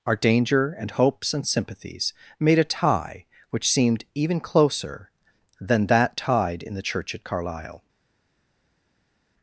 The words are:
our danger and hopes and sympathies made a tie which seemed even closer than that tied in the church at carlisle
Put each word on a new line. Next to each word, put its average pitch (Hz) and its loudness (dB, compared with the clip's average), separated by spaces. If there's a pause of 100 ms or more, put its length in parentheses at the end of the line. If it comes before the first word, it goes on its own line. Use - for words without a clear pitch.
our 113 2
danger 123 2
and 110 -10
hopes - 0
and 143 -6
sympathies - -6 (260)
made 156 6
a 160 4
tie 104 -2 (260)
which - -2
seemed 120 2 (100)
even 160 -2
closer - 0 (480)
than 104 2
that 117 4
tied 95 -2
in - -10
the 95 -8
church - -8
at - -14
carlisle 87 -8 (1600)